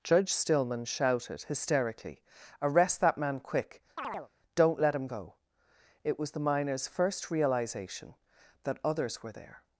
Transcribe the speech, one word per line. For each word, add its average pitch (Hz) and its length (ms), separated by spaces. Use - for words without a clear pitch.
Judge 190 300
Stillman 120 540
shouted, 127 580
hysterically: 120 800
"Arrest 151 400
that 170 160
man, 139 220
quick! - 440
Don't 165 240
let 147 160
him 135 120
go!" 113 300
It 151 160
was 151 140
the 156 60
miner's 143 480
first - 440
realization 120 840
that 135 180
others 151 400
were 110 100
there. - 320